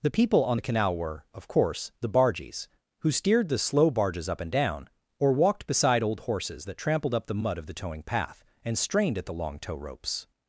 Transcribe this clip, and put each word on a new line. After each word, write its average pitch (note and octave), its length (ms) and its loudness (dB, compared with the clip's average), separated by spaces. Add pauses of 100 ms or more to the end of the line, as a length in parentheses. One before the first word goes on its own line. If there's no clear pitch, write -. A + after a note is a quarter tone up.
The D3 80 2
people A3 320 4
on A#2+ 140 2
the A#2 60 2
canal G#2 360 2
were, D#2+ 280 -4 (100)
of - 140 -14
course, F#2+ 420 2 (100)
the A#2 80 -2
bargees, A2 600 0 (320)
who D#3 100 0
steered G#3 380 2
the C#3 100 0
slow D3+ 320 4
barges F#2+ 380 -2
up F2 120 -4
and E2+ 100 -6
down, E2 380 -2 (300)
or C#3 140 4
walked E3+ 340 2
beside B2 380 2
old G#2+ 160 -2
horses F#2 460 -6
that F#2+ 120 -10
trampled D3+ 380 -2
up A2+ 120 -2
the G#2+ 80 -4
mud G#2 220 -2
of D#2 120 -8
the E2+ 80 -10
towing D#2+ 280 -8
path, - 400 -4 (220)
and A#2 120 -2
strained F#3+ 400 0
at F2+ 100 -6
the F2+ 60 -8
long D#2 260 -4
tow E2 180 -8
ropes. - 500 -10 (220)